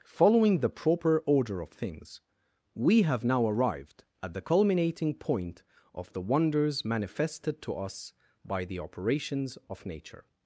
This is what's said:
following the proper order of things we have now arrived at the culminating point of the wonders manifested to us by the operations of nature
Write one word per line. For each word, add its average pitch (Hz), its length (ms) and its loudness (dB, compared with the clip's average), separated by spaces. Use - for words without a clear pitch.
following 214 540 4
the 120 100 0
proper 160 560 2
order 120 360 2
of 82 80 -8
things - 520 -10
we 196 300 4
have 131 200 0
now 120 240 2
arrived 104 560 -2
at 90 100 -10
the 95 80 -6
culminating 170 720 2
point 90 500 -4
of - 200 -10
the 92 80 -6
wonders 147 640 0
manifested 117 760 -4
to 90 140 -6
us - 380 -10
by 95 220 -4
the 90 140 -8
operations 135 800 -4
of - 160 -12
nature - 400 -12